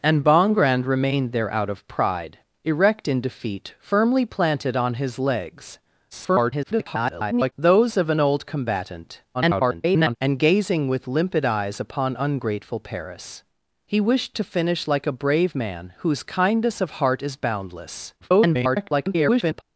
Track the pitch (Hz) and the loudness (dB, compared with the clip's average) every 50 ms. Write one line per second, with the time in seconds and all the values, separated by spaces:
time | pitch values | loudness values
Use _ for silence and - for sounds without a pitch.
0 | - 151 160 151 135 151 151 170 185 214 214 208 151 135 127 127 123 131 131 131 | 2 2 2 4 4 6 6 6 4 4 2 2 2 2 2 0 0 0 0 0
1 | 131 135 139 143 131 120 123 117 110 98 117 110 104 98 101 - _ - - - | 0 0 0 -2 -2 -2 -2 -2 -2 -2 -2 -4 -2 -4 -6 -8 _ -10 -4 -2
2 | 120 101 92 87 82 82 - _ _ _ _ _ _ 160 156 151 190 208 214 220 | 0 0 0 -4 -8 -12 -16 _ _ _ _ _ _ -4 0 2 2 2 2 0
3 | _ - 135 127 117 127 - - - 113 98 95 _ - - _ _ - 202 208 | _ -2 -2 -2 -2 -4 -8 -6 -8 -8 -8 -8 _ -16 -20 _ _ 0 2 2
4 | 226 233 254 262 247 220 - - 175 160 151 135 - 135 117 127 120 123 120 117 | 2 2 2 0 0 -2 -2 0 0 0 0 0 -2 -2 -2 0 -2 -2 -2 -4
5 | 139 131 120 - 131 139 127 104 90 80 - - - - - _ _ _ _ _ | -4 -6 -4 -2 -2 -2 -2 -2 -4 -8 -14 -18 -20 -20 -20 _ _ _ _ _
6 | _ _ - - - - 185 151 120 120 127 147 139 - 214 226 - - - 110 | _ _ -20 -14 -2 0 2 2 2 2 0 -2 -4 -2 -2 -2 -2 -2 -4 -4
7 | 117 117 - - 107 104 113 123 131 127 _ - 147 170 185 208 240 233 - 202 | -4 -4 -4 -4 -4 -2 0 0 0 0 _ 2 4 6 6 6 4 2 0 0
8 | 165 156 156 156 147 143 143 143 - - - 147 123 113 104 92 90 - 90 85 | 0 2 2 2 2 2 2 0 -4 -6 -6 -4 -2 -2 -2 -4 -4 -8 -12 -14
9 | 82 _ - - _ _ _ 127 151 170 - 190 135 123 - 85 - 170 190 160 | -14 _ -20 -20 _ _ _ 0 2 2 2 2 2 0 0 0 0 2 2 4
10 | 160 120 117 _ 135 135 139 127 151 156 185 208 196 - 185 160 143 131 131 131 | 2 2 0 _ 0 -2 2 4 4 4 4 4 2 0 0 0 0 0 -2 -2
11 | - 127 127 151 175 185 - 160 135 123 110 107 101 101 104 - 110 _ - 143 | -2 -2 -2 0 0 0 0 0 0 0 0 0 -2 -4 -4 -6 -10 _ -4 -4
12 | 131 131 127 123 139 147 147 131 123 110 104 101 - - 120 107 _ - 113 110 | -2 -2 -2 -2 -2 -2 -2 -2 -2 -2 -4 -4 -6 -8 -10 -10 _ -8 -10 -10
13 | 80 92 90 - - - - - _ _ _ _ _ _ _ _ _ _ 202 214 | -8 -10 -14 -16 -16 -18 -18 -20 _ _ _ _ _ _ _ _ _ _ 0 2
14 | 202 214 254 247 - - _ - 202 - - 175 165 175 175 160 - 156 143 143 | 2 2 2 0 -2 -6 _ -8 -8 -4 -2 -2 0 0 -2 -2 0 -2 -2 0
15 | - 147 135 120 - 139 147 165 180 180 - 139 117 104 90 85 87 92 - - | 0 -4 -4 -2 0 0 2 2 2 0 0 -4 -4 -4 -4 -8 -12 -14 -14 -4
16 | - 170 147 135 - - - 185 180 196 220 226 220 240 220 - 196 156 - - | -2 -2 -2 -2 -6 -8 -2 0 2 2 2 2 0 -2 -2 -2 -6 -6 -2 -2
17 | 147 131 131 - 135 143 135 _ - 120 110 101 95 90 87 85 82 80 - - | 0 0 0 0 -4 -8 -6 _ -4 -4 -4 -4 -6 -10 -12 -14 -14 -14 -14 -16
18 | - - _ _ - - 180 202 - 170 156 127 123 127 131 208 202 - 147 143 | -16 -18 _ _ 0 2 4 6 6 4 4 4 2 2 0 0 -2 0 -2 0
19 | - 196 185 165 151 - 240 247 185 160 156 - _ _ _ | 0 0 0 2 4 4 4 4 2 0 -2 -2 _ _ _